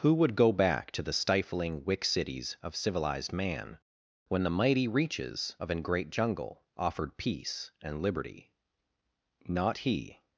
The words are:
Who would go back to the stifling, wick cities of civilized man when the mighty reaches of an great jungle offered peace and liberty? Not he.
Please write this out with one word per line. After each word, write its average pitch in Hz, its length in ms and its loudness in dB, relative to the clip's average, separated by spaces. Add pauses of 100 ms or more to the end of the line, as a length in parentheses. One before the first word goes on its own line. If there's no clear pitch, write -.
Who 156 140 6
would 156 200 4
go 113 160 8
back 90 420 2
to 82 100 -4
the 76 100 -4
stifling, 87 720 0
wick 95 180 0
cities 67 600 -4
of 82 120 -8
civilized 76 560 -2
man 90 460 -4 (520)
when 92 120 2
the 90 80 4
mighty 123 380 4
reaches 110 720 -2
of 87 120 -6
an 82 120 -2
great 90 260 0
jungle 98 540 -2 (140)
offered 82 400 -2
peace - 560 -6 (100)
and 76 180 -4
liberty? 80 520 -4 (960)
Not 90 300 0
he. 82 420 -2 (160)